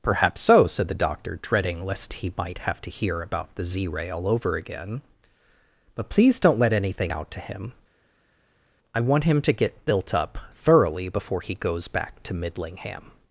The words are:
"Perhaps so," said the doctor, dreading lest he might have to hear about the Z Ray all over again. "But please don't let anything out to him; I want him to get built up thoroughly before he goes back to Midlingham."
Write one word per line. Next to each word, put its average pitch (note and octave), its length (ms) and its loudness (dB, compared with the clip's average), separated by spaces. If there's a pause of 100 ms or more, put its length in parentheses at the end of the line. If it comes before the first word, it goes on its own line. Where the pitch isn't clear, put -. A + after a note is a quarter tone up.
"Perhaps - 400 2
so," G#3+ 240 8
said F2 220 -2
the F2 80 -4
doctor, E2+ 460 -4
dreading F2+ 440 -2
lest - 280 -2
he F#2 220 -6
might F#2 240 -8
have - 220 -4
to - 80 -10
hear E2+ 320 -4
about E2 340 -8
the F#2 80 -6
Z F#2 240 -2
Ray D#2+ 220 -6
all F2 180 -4
over G#2 280 0
again. F#2+ 480 -8 (880)
"But - 160 -8
please B3 300 6
don't C3+ 200 4
let A#2 140 4
anything G2 400 -2
out D#2+ 220 -6
to F2+ 80 -10
him; G2+ 320 -10 (1200)
I A#2 60 -2
want C#3 240 2
him D3+ 180 4
to C#3+ 120 2
get - 320 -2
built F#2+ 260 0
up D#2 260 -2 (160)
thoroughly F#2 540 4
before F#2+ 320 -4
he - 140 -6
goes E2+ 340 -2
back - 360 -6
to - 100 -6
Midlingham." F2 760 -8 (180)